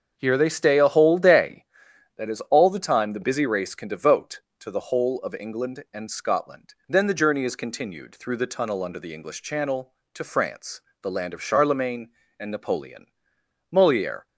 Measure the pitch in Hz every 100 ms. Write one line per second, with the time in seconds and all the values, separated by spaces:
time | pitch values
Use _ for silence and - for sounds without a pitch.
0 | _ _ 135 131 160 - 156 143 143 156
1 | 156 180 180 156 80 - _ _ _ _
2 | _ - 110 110 - 147 180 190 - 123
3 | 107 104 95 135 139 104 92 - 107 98
4 | 147 131 - - _ _ - 98 - 123
5 | 123 127 101 - 110 110 127 131 - 107
6 | 107 - - 90 - 67 _ _ _ 170
7 | 202 165 156 143 127 - 120 - 113 80
8 | 62 - - 120 123 - 113 101 90 90
9 | 85 80 78 76 - 151 143 131 131 _
10 | _ - 151 143 87 - - - _ _
11 | 98 95 87 85 - 202 147 135 127 120
12 | 113 _ _ _ 107 104 - 87 67 55
13 | _ _ _ _ _ _ _ 180 185 120
14 | 80 52 _